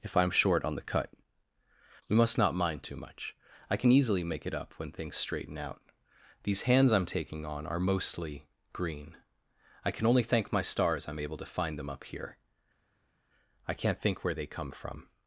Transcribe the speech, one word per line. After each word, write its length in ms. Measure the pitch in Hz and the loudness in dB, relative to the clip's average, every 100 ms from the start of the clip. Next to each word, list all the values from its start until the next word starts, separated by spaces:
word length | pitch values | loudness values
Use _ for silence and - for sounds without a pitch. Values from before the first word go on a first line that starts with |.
"If 140 | - 92 | 2 2
I'm 140 | 90 | 4
short 320 | - 101 85 | 4 4 2
on 100 | 78 | 0
the 60 | 78 | -4
cut 280 | - 82 - - _ _ _ _ _ _ _ - _ | -2 -2 -2 -12 _ _ _ _ _ _ _ -20 _
we 60 | 110 | 4
must 200 | 113 - | 4 4
not 160 | 95 | 2
mind 300 | 85 87 73 | 2 0 -2
too 140 | - 69 | -8 -10
much. 400 | 67 - - _ _ - - | -10 -12 -16 _ _ -20 -4
I 60 | 104 | 2
can 160 | 120 | 6
easily 320 | 131 120 95 | 6 6 2
make 200 | 85 78 | 0 -4
it 100 | - | -4
up 200 | 76 73 - | -6 -8 -8
when 120 | 80 | -8
things 260 | - 80 - | -6 -6 -4
straighten 420 | - 78 - 76 | -4 -4 -6 -8
out. 220 | 73 - _ _ _ _ - _ | -8 -10 _ _ _ _ -20 _
These 200 | - 98 | -2 0
hands 300 | - 127 135 | 4 4 6
I'm 140 | 104 87 | 4 2
taking 400 | 90 80 78 78 | -4 -4 -8 -6
on 220 | 73 78 | -6 -4
are 100 | 85 | 0
mostly 680 | 92 98 - - 82 71 - _ _ | 2 2 0 -4 -6 -8 -14 _ _
'green.' 440 | - 87 76 76 - _ _ _ _ _ - - | -6 -4 -4 -10 -18 _ _ _ _ _ -6 -6
I 60 | |
can 160 | - 117 | 0 4
only 160 | 127 | 4
thank 280 | 113 117 104 | 4 0 2
my 100 | 101 | -2
stars 460 | 90 - 87 80 - | 0 0 0 0 -4
I'm 120 | 78 | -6
able 180 | 73 78 | -6 -6
to 80 | - | -6
find 320 | - 82 73 | -4 -4 -4
them 100 | 71 | -8
up 140 | 69 | -10
here. 360 | - 69 - - _ _ _ _ _ _ _ _ _ _ _ _ - | -10 -10 -10 -12 _ _ _ _ _ _ _ _ _ _ _ _ -8
I 60 | |
can't 260 | 87 110 92 | -2 -2 0
think 240 | 104 92 | -2 0
where 120 | 90 | -4
they 120 | 78 76 | -4 -6
come 240 | - 73 | -6 -8
from. 380 | - - 69 - _ | -8 -10 -12 -16 _